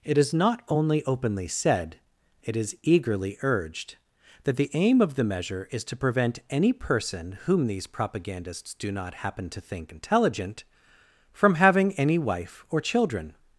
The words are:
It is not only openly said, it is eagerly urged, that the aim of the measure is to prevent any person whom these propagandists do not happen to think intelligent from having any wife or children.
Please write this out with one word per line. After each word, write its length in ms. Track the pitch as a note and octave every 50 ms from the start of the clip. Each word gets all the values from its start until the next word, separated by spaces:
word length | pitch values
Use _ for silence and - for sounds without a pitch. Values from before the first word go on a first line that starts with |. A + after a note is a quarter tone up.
| _
It 140 | D3+ D3
is 160 | C#3+ C#3+ C3 -
not 300 | D#3+ F3+ A3+ A#3+ A#3+ _
only 360 | - D#3+ D3+ D#3 D#3 D3+ D3+ -
openly 420 | C3+ C3 B2+ B2+ A2+ G2+ F#2+ F2+
said, 500 | E2+ - - - E3 B2 F#2 E2 D#2+ - _ _ _ _ _ _ _ _ _ _
it 120 | - G#2
is 200 | A2+ A2 G#2 - _
eagerly 560 | _ D3+ E3+ F3 C#3 A#2 G#2+ F#2+ F#2+ G2 G2 - -
urged, 540 | C3+ B2+ G2 E2+ D#2+ D#2+ - - - - _ _ _ _ _ _ - - _ _
that 140 | C#3+ B2+
the 140 | C3 C#3+ - -
aim 280 | D3+ F#3 A3+ C4 B3+
of 140 | G#3+ D#3+ C3+
the 80 | C3+ A#2+
measure 460 | G#2 F#2+ F2+ F2 - G2 F#2 G2 _
is 120 | - A2 -
to 120 | - B2
prevent 420 | B2+ C3+ C3 A#2 B2+ B2 A#2 A#2 - _ _
any 220 | C#3 C#3+ F#3 A#3+
person 680 | B3 - - - C#3+ A2 - - - F2 E2 F2 F#2+ - -
whom 220 | - F#3+ F3+ C#3
these 200 | A2+ G2 F#2+ -
propagandists 880 | - - - A2+ G2+ - G#2 F2 G#2 F#2+ F2+ F2 F2+ E2+ - - - -
do 160 | _ - G2+
not 240 | G2 G2+ F2+ F2+ -
happen 340 | - - G2 - - F#2+ F2
to 120 | - -
think 320 | - - - F2 D#2+ -
intelligent 760 | E2+ D#2+ - - G#3 A#3 A#3 E3+ G#2 G2+ F#2+ F#2+ G#2+ - - _ _ _ _ _ _ _ _ _ _ _ _ _
from 220 | _ - - G3+ F3+
having 400 | D3+ F#3+ F#3+ F3+ G3 F#3+ G3 -
any 240 | - C#3 D3+ E3 E3+
wife 460 | D3 A2 F#2 F2 E2+ - - - - _
or 100 | - D#3
children. 560 | - - - A#3+ A#3 E3+ A#2+ F2+ D#2 D2+ - _ _ _ _